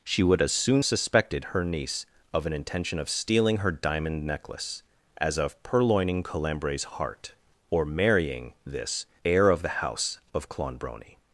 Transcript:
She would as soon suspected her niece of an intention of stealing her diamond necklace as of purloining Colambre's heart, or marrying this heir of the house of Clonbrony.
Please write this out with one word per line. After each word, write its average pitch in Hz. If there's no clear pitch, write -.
She -
would 90
as 71
soon 135
suspected -
her -
niece 80
of 80
an 80
intention 90
of 76
stealing 110
her 98
diamond 78
necklace -
as 78
of 73
purloining 98
Colambre's 76
heart, -
or 82
marrying 76
this 65
heir 92
of 82
the 80
house -
of -
Clonbrony. 64